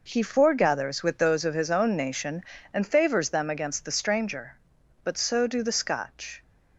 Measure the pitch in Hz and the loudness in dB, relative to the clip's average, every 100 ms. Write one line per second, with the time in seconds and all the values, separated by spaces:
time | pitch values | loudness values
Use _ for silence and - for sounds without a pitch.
0 | - 240 220 262 302 269 170 143 135 139 | -2 -2 0 6 6 6 2 2 -2 -2
1 | 170 - 165 160 160 156 156 175 226 180 | -4 2 2 2 0 -2 0 2 2 0
2 | 135 131 147 165 - - - 208 196 294 | -2 -4 -6 -8 -10 -20 -6 -4 2 2
3 | 320 226 151 160 151 156 151 - - - | 4 2 0 -2 -2 -4 -4 -6 -6 -4
4 | - 214 214 139 117 - _ _ _ _ | -2 -2 -2 -8 -12 -20 _ _ _ _
5 | - 175 - 240 240 240 226 - - 131 | -8 -4 -2 0 0 0 -2 -4 -2 -4
6 | - - - - _ _ _ | -6 -12 -16 -16 _ _ _